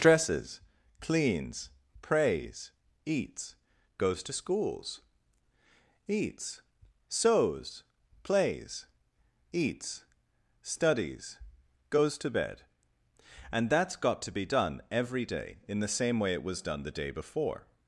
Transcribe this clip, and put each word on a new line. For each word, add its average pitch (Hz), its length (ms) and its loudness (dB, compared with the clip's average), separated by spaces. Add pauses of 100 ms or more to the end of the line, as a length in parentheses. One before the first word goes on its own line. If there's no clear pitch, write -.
Dresses, 156 600 4 (380)
cleans, 120 680 0 (320)
prays, 117 720 0 (340)
eats, - 500 -4 (440)
goes 92 240 0
to - 100 -8
schools, 139 680 -4 (1040)
eats, - 560 -4 (440)
sews, 113 760 2 (400)
plays, 151 600 0 (680)
eats, - 540 -2 (560)
studies, 110 800 0 (500)
goes 147 300 2
to 143 120 -4
bed. 76 300 -2 (920)
And 113 180 0
that's 170 280 2
got 120 240 0
to - 100 -8
be 98 140 -4
done 87 440 0
every 123 360 -2
day 80 320 -6 (100)
in 104 140 -2
the 104 80 -2
same 120 320 2
way 95 120 2
it 73 120 -2
was 90 160 -4
done 73 220 -4
the 73 100 -6
day 69 180 -4
before. 90 560 -4 (200)